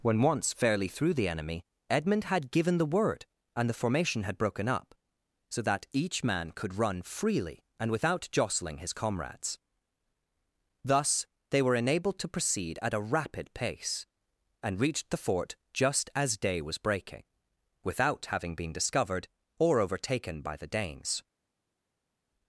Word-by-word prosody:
When 115 -1 +4
once 155 +4 +4
fairly 105 -5 +3
through 155 - +1
the 115 - +2
enemy, 80 +1 -5 0.3
Edmund 205 +10 +3
had 180 -9 0
given 170 +1 +4
the 160 -3 +2
word 210 +3 +2 0.3
and 120 0 +1
the 115 - -3
formation 125 -2 +2
had 100 -1 -4
broken - - -1
up, - - -2 0.5
so - - -2
that - - 0
each 145 +6 0
man 90 -10 0
could 95 +2 -7
run 100 -6 +1
freely 210 - -2 0.2
and 115 0 -1
without 160 +10 +1
jostling 90 - +1
his 90 +1 -4
comrades. 95 - -4 1.2
Thus 135 +2 +4 0.2
they 140 - +6
were 125 -2 +5
enabled 165 +11 +2
to - - -3
proceed 100 - 0
at 115 0 0
a 105 - 0
rapid 145 +9 -2
pace, - - -3 0.6
and 95 -1 -2
reached 145 +3 +1
the - - -1
fort - - -2 0.2
just 135 +1 +3
as 135 -5 +2
day 90 -3 0
was 75 +1 -4
breaking, - - -2 0.6
without - - +1
having 85 -1 -3
been 80 -1 -6
discovered - - +1 0.3
or 165 +1 +6
overtaken 90 - -2
by 75 +2 -6
the - - -12
Danes. 100 -10 -2
115 Hz, 150 wpm, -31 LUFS, 90-150 Hz, 1.2 s, they